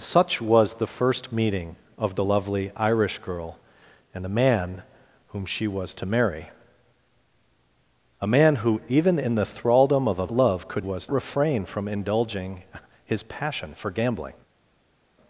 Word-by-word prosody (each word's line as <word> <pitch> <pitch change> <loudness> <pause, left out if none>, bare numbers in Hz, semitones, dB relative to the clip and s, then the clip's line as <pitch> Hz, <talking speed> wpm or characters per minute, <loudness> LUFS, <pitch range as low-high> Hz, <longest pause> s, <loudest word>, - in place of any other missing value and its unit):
Such 175 -7 +3
was 115 -1 +5
the 115 -1 -3
first 125 +2 -1
meeting 100 -7 -2 0.2
of 105 -4 -2
the 100 - 0
lovely 100 -1 0
Irish 110 -2 +1
girl, 85 -3 -9 0.6
and 95 - -8
the 95 - -6
man 100 -6 +1 0.5
whom 100 -2 -8
she 110 +4 -2
was 95 -3 -4
to - - -7
marry 95 -7 0 1.7
a 100 - -2
man 145 +6 +6
who, 110 -1 0
even 160 +7 +4
in 120 -5 -1
the 105 -2 +2
thraldom 135 +5 +4
of 95 -4 0
a 95 - -2
love, 115 -7 +2
could - - -5
was 95 -1 -5
refrain 140 -3 0
from 105 +4 -6
indulging 100 -2 -3 0.4
his - - -3
passion - - -6
for - - -6
gambling. 115 -1 -3
110 Hz, 145 wpm, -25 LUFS, 95-120 Hz, 1.7 s, man